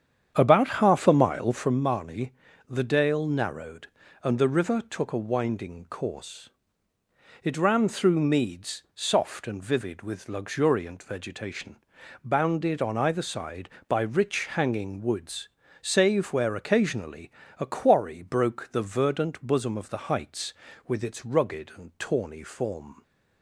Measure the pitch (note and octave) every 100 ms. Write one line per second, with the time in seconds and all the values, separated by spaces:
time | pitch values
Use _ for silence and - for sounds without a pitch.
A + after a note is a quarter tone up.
0 | _ _ _ - B2+ E3+ C4 - G#3 F3
1 | - D3 A2+ D2 A2 B2 C#3 B2+ C#3 A2+
2 | E2 E2+ B2+ _ _ _ _ B2+ B2 D3
3 | D3 D3+ D#3 C#3+ G#2 D2 E2 E2 - _
4 | - _ C3+ A#2+ C3+ D3 F3 A#3 A3+ -
5 | D3 B2 G#2+ B2 A#2 G#2+ F#2 E2+ F2 -
6 | A#2+ C#2+ - - - _ _ _ _ _
7 | _ _ _ - D#3+ D3 F#3 A3+ A3 -
8 | F#3+ E3 D3 D3 A2 E2+ F#2 - _ -
9 | - F#3 - - - G2 G2 C3+ G2+ E2+
10 | G2+ G2+ - G2 G2 - D#3 A#2+ E2+ F2+
11 | - F#2+ F#2+ - G#2 - - - _ _
12 | - - A#2+ C3+ E3 E3 E3 D#3 A#2 A2
13 | C#3+ E3+ - - D#2+ E2+ F#2 - _ A2+
14 | A2 C#3+ G3+ - - - C#3 A2 F#2+ G2
15 | A#2 G2+ E2 - - _ _ - - -
16 | F#3+ G#3 F#3 C3+ A#2 G#2 - A3 F3+ A2+
17 | E2 D2 E2+ - - - C#3 - - F3
18 | F2+ E2 F2+ B2+ A#2+ A#2 - A#2+ G2+ B2
19 | C#3 C#3 D#3+ - A#2+ C#3+ A#2+ G#2+ F#2+ A2
20 | - C3 - - - - - - - A#2+
21 | A#2 - A#2 D3+ A2+ D#2+ D2+ - E2+ _
22 | - C#3 F2 D#2 D#2 - A#2+ E2+ D2 -
23 | _ _ _ _